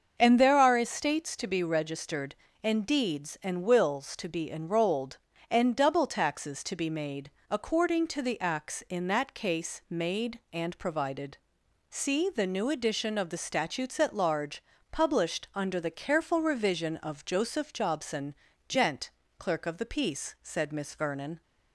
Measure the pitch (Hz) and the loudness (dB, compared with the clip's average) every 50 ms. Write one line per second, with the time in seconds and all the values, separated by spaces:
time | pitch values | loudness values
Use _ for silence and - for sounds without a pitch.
0 | _ _ _ - 226 240 247 240 262 269 285 285 262 254 247 233 240 - - - | _ _ _ 6 8 8 10 8 8 8 8 8 8 8 6 4 2 -2 -4 -2
1 | - 294 302 320 320 - - - - 190 190 185 175 165 165 156 156 156 160 - | 0 0 0 0 -2 -6 -8 -8 -4 -2 0 0 0 2 0 0 0 -2 -6 -8
2 | - - 165 147 139 139 - _ _ _ _ _ - 220 220 220 196 196 294 294 | -6 -6 -4 -4 -4 -6 -10 _ _ _ _ _ -2 0 0 0 2 2 2 2
3 | 247 190 151 143 147 - - - - 190 180 175 175 214 247 233 185 147 143 139 | 2 0 -2 -4 -6 -10 -14 -8 -4 -4 -4 -2 4 6 6 6 6 4 0 -4
4 | 139 - - - - 175 160 170 160 - - 156 160 160 208 226 226 196 156 135 | -8 -12 -12 -10 -10 -6 -6 -6 -6 -4 -6 -8 -6 0 2 4 4 4 4 2
5 | 131 139 - - _ _ _ - - _ - 233 240 247 233 - 277 311 302 349 | 0 -6 -10 -18 _ _ _ -20 -6 _ 2 4 4 4 4 6 4 6 6 4
6 | 285 240 - 214 170 151 - - - 147 143 - - - 196 170 170 160 160 156 | 2 2 0 0 0 0 0 -4 -10 -10 -10 -8 -8 -8 -4 -4 -2 -2 -2 -4
7 | 147 143 139 143 139 143 _ _ _ _ - 208 - - 320 330 349 330 339 330 | -4 -4 -6 -8 -10 -12 _ _ _ _ -6 -6 -4 0 2 2 2 2 2 0
8 | 330 320 - 294 254 254 233 - 185 175 160 151 _ - - - - _ 185 175 | 0 0 -2 -4 -2 -2 -2 0 -2 -2 -2 -2 _ -8 -12 -12 -8 _ -6 -4
9 | 180 180 196 233 269 - _ - - 196 165 165 170 - - - _ _ 175 165 | -2 0 0 0 0 -2 _ -4 -2 -2 -2 -2 -4 -8 -12 -14 _ _ -4 -2
10 | 165 175 185 214 233 240 226 233 _ _ - 170 165 170 170 _ - 185 156 156 | -2 -2 -2 -2 -4 -6 -8 -12 _ _ -6 -4 -4 -4 -6 _ -8 -4 -2 -2
11 | 139 135 135 135 143 139 - _ _ _ _ _ _ _ _ _ _ _ - - | -4 -4 -4 -8 -10 -10 -12 _ _ _ _ _ _ _ _ _ _ _ -10 -6
12 | - 277 277 294 349 392 349 226 196 185 185 190 208 269 311 254 240 220 214 - | -2 -2 0 0 0 0 0 0 -2 0 0 -2 0 -2 -2 0 0 -2 -2 0
13 | - 220 214 214 190 160 - 165 - - - 165 156 165 - - 254 262 - - | -4 -2 -2 -2 -2 -2 -4 -8 -8 -2 -2 -2 -2 -2 -4 -6 -6 -4 0 0
14 | 311 - - 208 185 165 156 147 147 147 - - _ _ _ _ _ _ - - | 0 0 2 0 2 2 2 0 -2 -6 -10 -16 _ _ _ _ _ _ 0 0
15 | 320 311 302 233 170 165 - - - - _ 196 196 190 185 180 160 165 - - | 2 4 4 2 2 0 -2 -8 -10 -8 _ -4 -2 -2 -2 -2 -4 -4 -6 -6
16 | - - 285 320 320 - 349 330 320 320 294 240 214 202 180 160 165 156 160 - | -2 0 0 0 2 0 0 0 2 0 0 2 0 0 0 0 -2 -4 -4 -4
17 | - 156 151 147 - - 180 185 233 233 - 302 294 - - - 220 175 156 151 | -6 -8 -8 -8 -6 -2 0 0 0 0 -2 -4 -6 -6 -4 -2 -2 -2 -2 -2
18 | - - - 143 139 143 147 _ _ _ _ _ _ _ - 262 233 165 135 - | -4 -8 -8 -6 -6 -8 -10 _ _ _ _ _ _ _ 0 2 2 2 0 -6
19 | - - _ _ _ _ _ _ - 202 165 151 - 170 160 - 233 - - 302 | -12 -14 _ _ _ _ _ _ -2 -2 -2 -2 -2 -6 -4 -4 -8 -4 -2 -2
20 | 277 196 139 - - - - _ _ - - 175 151 147 151 151 147 - - - | -2 -2 -4 -6 -10 -12 -14 _ _ -8 -4 -4 -2 -2 -4 -6 -6 -8 -6 -4
21 | 156 147 143 139 139 147 170 160 _ _ _ _ _ _ | -4 -4 -4 -6 -6 -8 -10 -12 _ _ _ _ _ _